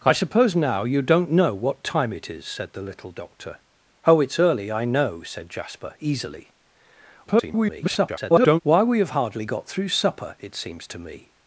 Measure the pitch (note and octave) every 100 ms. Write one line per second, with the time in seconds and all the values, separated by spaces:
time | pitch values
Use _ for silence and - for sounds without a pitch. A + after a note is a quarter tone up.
0 | - D#3 E3 A3 B3 E3+ D3 G2 A2+ C#3
1 | C#3 E3 F3+ E3+ D#3+ G2 B2 - - E3
2 | A#2+ F2+ - D#2+ - - F#2+ G2 G2 F#2
3 | F#2 F2 F2 _ - D2+ _ _ _ _
4 | - D#3+ C3 - F3 B2 G2+ G#2+ A#2+ C3
5 | C3 E2+ - - F2 - E2+ - - -
6 | D3+ C#3 D2+ D2+ - _ _ _ _ _
7 | - - - G#3+ - A3 G#3+ - - -
8 | G3 E2 - E3+ B3 D#3+ D3 E3+ A#3 A#3
9 | E3 C#3 A#2 A2 A2 G#2+ - - G3 -
10 | F#3+ - - - G2+ - - E2 - F2+
11 | E2+ D2 _ _